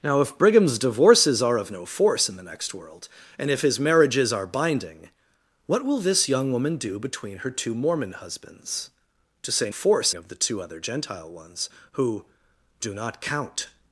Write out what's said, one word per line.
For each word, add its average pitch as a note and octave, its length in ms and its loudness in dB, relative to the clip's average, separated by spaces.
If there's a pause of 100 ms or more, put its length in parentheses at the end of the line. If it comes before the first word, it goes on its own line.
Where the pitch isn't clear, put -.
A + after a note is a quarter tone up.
Now C#3+ 180 2
if - 160 -2
Brigham's F#3+ 420 6
divorces B2+ 640 6
are A#2+ 140 2
of G2+ 140 -4
no F2+ 140 -10
force - 420 0
in G2+ 80 -8
the F#2 80 -16
next E2+ 300 -10
world, E2 340 -16 (300)
and C#3 140 -2
if C3 100 0
his B2+ 180 2
marriages C3+ 540 4
are G2 140 -4
binding, F#2+ 640 -4 (580)
what A#3+ 180 0
will C#4 140 0
this F#3 280 0
young C3+ 240 0
woman C#3 260 -2
do G#2 220 -6
between G#2 400 -10
her - 120 -6
two A2+ 240 -4
Mormon B2+ 380 -2
husbands, - 760 -12 (540)
to - 80 -6
say A2+ 200 -2
force B2+ 440 0
of E2+ 120 -14
the F2 80 -14
two G#2 260 -4
other E2 180 -12
Gentile F#2+ 520 -8
ones, E2+ 380 -12 (240)
who A#2 320 -2 (540)
"do G#2+ 140 -8
not G#2+ 280 -8
count!" - 480 -6 (220)